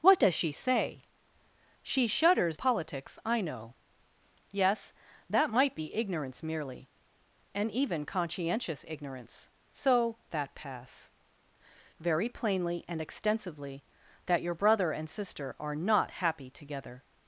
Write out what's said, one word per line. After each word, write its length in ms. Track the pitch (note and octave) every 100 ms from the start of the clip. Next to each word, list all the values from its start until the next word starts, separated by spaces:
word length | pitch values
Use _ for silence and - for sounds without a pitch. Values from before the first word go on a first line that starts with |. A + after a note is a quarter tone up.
"What 180 | F4+ F#4+
does 140 | G#3
she 180 | - D#3+
say? 520 | - - B3 D#3 C#3+ - _ _ _ _ _ _ _
She 240 | - - A#3+
shudders 520 | - D#4+ E4+ E3+
politics, 640 | D#3 B3+ A3+ D#3 C#3 - -
I 160 | A3 A#3
know." 320 | F3 B2 A#2 - _ _ _ _ _ _ _
"Yes; 420 | G3 F#3+ G#3+ - _ - - _
that 220 | G#3+ C#4+
might 260 | A3 C#4+
be 200 | D3+ D#3
ignorance 480 | G#3 G#3 E3 C3+ -
merely, 480 | D#3+ D#3+ C#3 B2 B2+ _ _ _ _ _ _
and 160 | G3+ G#3+
even 340 | A3 C4+ E3
conscientious 800 | D3 F#3+ E3+ - E3 A3 - C#3+ -
ignorance: 600 | D3+ C#3+ C3 A#2+ - - _ _
so 460 | - C#4 B3 A#3 A3+ _
that 220 | D#3 C#3
pass. 580 | - C#3+ B2+ C3 - - _ _ _ _ _ - - - _
Very 300 | E3 D#3+ A#3
plainly 560 | - A3 F#3+ F3 F3 -
and 140 | E3
extensively, 840 | D#3 - G#3+ A3 F#3 D3+ C#3+ C3+ _ _ - - -
that 140 | F3
your 120 | E3+
brother 400 | E3+ G#3 G#3+ E3+
and 160 | C3 D#3
sister 440 | - G3+ - C#3 -
are 160 | D3+ D3
not 360 | F#3+ G#3 B2+
happy 380 | - F3+ - C3
together." 540 | - C#3+ C#3 C3 B2+ _ _